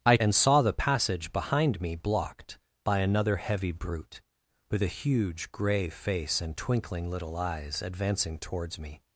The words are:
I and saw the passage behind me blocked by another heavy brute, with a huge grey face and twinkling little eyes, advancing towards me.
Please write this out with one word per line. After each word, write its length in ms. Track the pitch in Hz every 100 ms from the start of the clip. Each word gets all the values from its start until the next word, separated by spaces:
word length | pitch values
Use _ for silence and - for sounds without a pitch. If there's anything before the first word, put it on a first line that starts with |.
I 140 | 120 120
and 160 | 107
saw 260 | 101 - 143
the 120 | 117
passage 580 | - - 135 - 90 82
behind 500 | 95 - 139 156 90
me 140 | 85
blocked 640 | 82 104 104 80 - - - _ _
by 160 | - 101
another 380 | 95 104 107 98
heavy 340 | - 101 92
brute, 500 | 82 87 82 - - _ _ _ _ _
with 140 | 104
a 80 | 95
huge 640 | - 143 127 98 82 -
grey 360 | - 101 101 82
face 520 | - - 90 80 -
and 160 | 82 78
twinkling 520 | - 123 - 87 87
little 280 | 90 82 82
eyes, 440 | 90 80 73 73
advancing 580 | 95 90 98 98 - 78
towards 380 | - 90 85 -
me. 260 | 73 76 _